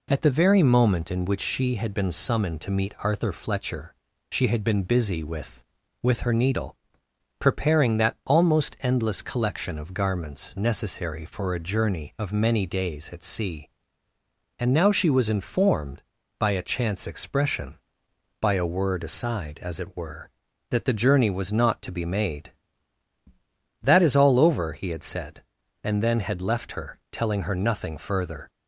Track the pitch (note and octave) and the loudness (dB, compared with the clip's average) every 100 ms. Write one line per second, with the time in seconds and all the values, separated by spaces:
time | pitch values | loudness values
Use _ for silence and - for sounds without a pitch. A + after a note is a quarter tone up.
0 | - C#3+ D3+ C3 F#3 G3+ C#3+ B2 A#2 F2+ | 0 2 2 4 4 6 6 6 6 4
1 | D#2+ F#2 F2+ G2 - - B2+ A2+ A2 G2+ | 0 -2 0 -2 -2 -2 -2 -2 -2 0
2 | F#2+ - - A#2 F#2+ D#2+ - G2 F#2+ - | 0 0 0 0 0 -4 -2 0 -2 -2
3 | G#2+ G#2 G#2+ - - G2+ - D#2+ D#2 _ | -2 0 -2 -4 -4 -4 -4 -8 -10 _
4 | _ _ _ - A#2+ A2+ G#2 G#2 F2+ A#2+ | _ _ _ 0 2 2 2 0 2 2
5 | G#2+ E2+ D#2 D#2+ - - _ _ _ _ | 2 -2 -4 -6 -8 -18 _ _ _ _
6 | B2 B2 A#2+ A2+ C3 G#2+ C#2 - _ _ | 0 0 0 2 2 0 -6 -14 _ _
7 | _ _ _ _ C3+ - D3 D#3+ B2 A2 | _ _ _ _ 0 2 2 4 2 2
8 | A2+ - - D3+ F3 D#3 - - B2 B2+ | 0 -2 0 2 4 2 0 -4 0 0
9 | A2+ G2 - B2 G#2+ - - D#2 D#2+ F#2 | 0 -2 -4 -2 -2 -2 -6 -6 -6 -2
10 | G2 F#2 D#2 C#2+ - - A2 A2 G#2+ - | -2 -2 -4 -8 -8 -2 0 0 -2 -2
11 | E2+ D2+ D#2 - F#2+ F2 E2 G#2+ A2 F2 | -4 -6 -10 -6 -4 -2 -2 0 0 -2
12 | D2+ - G2 G#2 A2+ A2+ F#2+ F#2 F#2 D2+ | -6 -8 -4 0 2 0 0 -2 -2 -6
13 | - - - - G2+ D#2 D2 _ _ _ | -10 -4 -2 0 -2 -6 -12 _ _ _
14 | _ _ _ _ _ _ A#2+ C#3 G3 G3+ | _ _ _ _ _ _ 0 4 4 4
15 | E3+ C3 A2 G#2+ - - G3 F#2+ C#2+ C#2 | 2 2 2 -2 -2 0 2 2 -4 -10
16 | _ _ _ _ G#2 G2 - - A#2 G2 | _ _ _ _ 0 0 -2 -2 -2 -2
17 | - - - C3+ C#3+ - C2+ - _ _ | -4 -4 -2 0 0 -2 -6 -14 _ _
18 | _ _ _ _ G#2 G2 F2 F2+ F#2+ F2+ | _ _ _ _ 0 2 0 0 0 -2
19 | D#2+ - A#2+ A2+ D#2 D2+ F2+ E2+ F2+ - | -2 -2 -2 -4 -6 -8 -8 -6 -8 -8
20 | D#2+ D2+ - _ _ _ _ A#2+ - A2 | -10 -12 -16 _ _ _ _ -2 0 2
21 | A#2+ C#3+ A2+ F#2 F#2 G#2+ A#2+ - - F2 | 4 4 4 0 -2 2 2 0 -6 -6
22 | E2+ G2 G2+ D2 - _ _ _ _ _ | -2 -2 -2 -4 -12 _ _ _ _ _
23 | _ _ - _ _ _ _ _ - F3 | _ _ -20 _ _ _ _ _ 4 6
24 | E3 C#3 C#3 B2 E3 A#2 E2 D#2 F#2+ D#2+ | 6 6 6 6 4 4 -4 -4 -6 -4
25 | - F2+ D#2 - _ _ _ _ A2 G#2 | -4 -4 -8 -16 _ _ _ _ -2 0
26 | A2+ A#2 G2+ F#2 F#2 A#2 - - - - | 2 0 -2 -4 -2 -4 -4 -10 -10 -14
27 | _ - A2+ G#2 F2 F#2 G#2+ A2 E2+ D#2 | _ -4 -2 0 0 0 0 -2 -6 -8
28 | - G2 E2+ D#2 - _ | -4 -2 -2 -8 -14 _